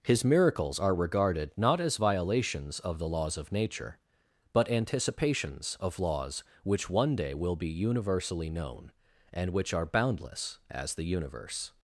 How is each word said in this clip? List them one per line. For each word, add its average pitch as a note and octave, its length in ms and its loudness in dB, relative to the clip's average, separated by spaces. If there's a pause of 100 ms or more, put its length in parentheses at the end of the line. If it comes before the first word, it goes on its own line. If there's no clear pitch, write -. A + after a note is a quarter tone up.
His B2 220 4
miracles C#3 540 4
are G2 160 4
regarded F2 600 2
not C3 240 4
as E3 180 -2
violations G2 840 0
of E2+ 200 -4
the E2 80 -2
laws D#2+ 280 -2
of D2+ 160 -8
nature, G#2 480 -4 (540)
but A#2 160 4
anticipations A#2+ 1080 -2
of F#2 200 -4
laws C#2+ 440 -2 (200)
which G2 260 0
one B2+ 260 4
day C#2 180 -2
will F2 220 0
be E2 120 -4
universally F#2 840 0
known, D#2 420 -6 (420)
and F2+ 180 -2
which F#2+ 220 0
are E2 120 0
boundless G#2+ 760 -2 (100)
as C2 240 -6
the E2 100 -6
universe. E2 680 -4 (200)